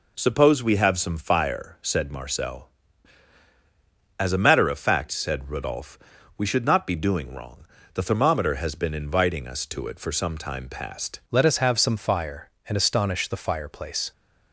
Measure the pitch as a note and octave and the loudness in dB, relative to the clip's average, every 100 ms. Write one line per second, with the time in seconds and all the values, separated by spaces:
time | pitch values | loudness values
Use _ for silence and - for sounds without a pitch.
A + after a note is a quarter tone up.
0 | _ - B2 A#2+ D3 C#3+ A#2 G2+ G2+ F#2 | _ -2 0 6 6 6 2 4 4 2
1 | F2 D#2+ - F2 C#2+ A#1+ - - - - | -2 -6 0 2 2 -4 -10 -10 -4 -2
2 | C#2+ C#2+ C2 - B1+ B1+ - _ _ _ | -2 -8 -6 -4 -4 -8 -16 _ _ _
3 | _ _ _ _ _ _ _ _ _ _ | _ _ _ _ _ _ _ _ _ _
4 | _ - F#2+ F#2 A#2 D3+ E2 C#2+ - D#2+ | _ -4 0 4 6 6 4 2 0 0
5 | B1+ - - C#2+ C2+ C#2+ C#2 B1 - - | -2 -6 -4 -4 -4 -6 -4 -6 -10 -20
6 | - - - - G#2 C3 A#2+ F#3 - E2+ | -20 -20 -20 -6 0 0 2 2 0 -2
7 | G2 F2+ C2 B1+ A#1+ A#1 - - - - | 0 0 -4 -10 -12 -16 -20 -20 -8 -6
8 | F#2+ A2 D3 D3 E2+ C#2 D#2+ - E2 D2+ | -2 2 4 4 0 0 -4 -4 -4 -4
9 | D2 F#2 F#2 D#2+ A#1+ B1 - - A1+ - | 0 2 2 0 -8 -10 -8 -8 -8 -8
10 | D#2+ - F2 D#2 C#2+ C2 B1 - G1+ - | -6 -4 -4 -4 -8 -8 -10 -10 -10 -10
11 | - - _ A#2+ D3+ - B2+ A#2+ - A2 | -12 -12 _ 2 2 2 0 2 0 0
12 | - F#2 D#2 C#2+ - _ - G#2 - A#2 | 0 0 -2 -10 -16 _ -4 0 2 2
13 | G2+ F2+ - F#2+ - D#2+ D2 - D2 D2 | 0 -2 -4 -4 -4 -4 -6 -10 -8 -6
14 | - _ _ _ _ | -8 _ _ _ _